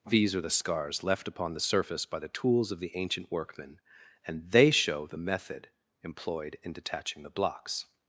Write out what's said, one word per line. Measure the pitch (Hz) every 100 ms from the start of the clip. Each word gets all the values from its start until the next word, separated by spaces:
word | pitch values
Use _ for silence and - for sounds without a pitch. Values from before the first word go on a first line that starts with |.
These | - 113 104
are | 92
the | 82
scars | - - 80 73 -
left | 90 95 -
upon | - 85
the | 78
surface | - 101 87 80 -
by | 80
the | 78
tools | - 127 120 107
of | 87
the | 90
ancient | 90 92 - 87
workmen, | 85 78 - 69 - _ - - _
and | - 82 85
they | 113 147
show | 151 - 76
the | 76 82
method | 87 95 - 69 - _ _ _
employed | 87 78 - 82 76 -
in | 90
detaching | 80 - 80 - 78
the | 73
blocks. | - 95 - - - - _